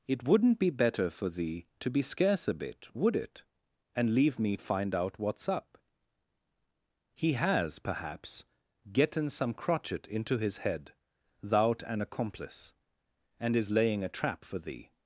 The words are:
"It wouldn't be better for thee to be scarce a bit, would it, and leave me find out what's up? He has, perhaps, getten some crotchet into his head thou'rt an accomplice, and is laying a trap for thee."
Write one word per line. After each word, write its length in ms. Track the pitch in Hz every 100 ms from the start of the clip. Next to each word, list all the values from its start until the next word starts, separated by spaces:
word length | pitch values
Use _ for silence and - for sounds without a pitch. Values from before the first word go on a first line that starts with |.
| -
"It 200 | 131 127
wouldn't 320 | 208 240 233
be 100 | 185
better 400 | 127 120 - 90
for 200 | - 92
thee 360 | 87 82 85 - _
to 100 | 127
be 120 | 131
scarce 460 | 135 - 190 202 -
a 60 |
bit, 360 | 82 69 - -
would 220 | 113 208
it, 280 | 180 60 - _ _ _ _ _
and 180 | - 120
leave 260 | 117 147 123
me 180 | 107 101
find 340 | - 98 98
out 260 | 90 92 -
what's 280 | 104 - -
up? 300 | 185 _ _ _ _ _ _ _ _ _ _ _ _ _ _ _
He 200 | - 165
has, 460 | 123 170 156 80 -
perhaps, 680 | - 85 78 76 - - - _ _ _ 101
getten 380 | 101 151 160 147
some 240 | - 123
crotchet 540 | 113 - 165 - 87 -
into 300 | 110 110 123
his 200 | 107 -
head 340 | 104 82 73 _ _ _ _ _
thou'rt 400 | 101 107 113 113
an 180 | - 110
accomplice, 720 | 104 - 110 - 76 - - _ _ _ _ _ _ _
and 160 | 117
is 160 | 117 101
laying 320 | 107 113 104
a 60 | 95
trap 340 | - 143 -
for 160 | - 92
thee." 320 | 78 62 - _